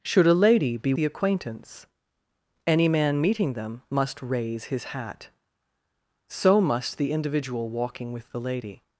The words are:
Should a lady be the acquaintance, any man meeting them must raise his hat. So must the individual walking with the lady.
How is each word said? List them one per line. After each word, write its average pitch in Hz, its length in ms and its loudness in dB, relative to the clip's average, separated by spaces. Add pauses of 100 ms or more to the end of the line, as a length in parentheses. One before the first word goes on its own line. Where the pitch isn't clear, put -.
Should 180 220 4
a 170 80 6
lady 175 440 4
be 135 160 0
the 139 100 0
acquaintance, 151 800 -4 (800)
any 165 220 4
man 151 320 2
meeting 165 340 0
them 113 360 -8
must 135 320 -2
raise 117 440 -4
his - 300 -6
hat. 117 320 -10 (1000)
So 202 320 4
must 139 360 -2
the 147 140 -2
individual 139 560 -2
walking 120 460 -6
with 117 180 -12
the 123 80 -6
lady. 120 440 -8 (160)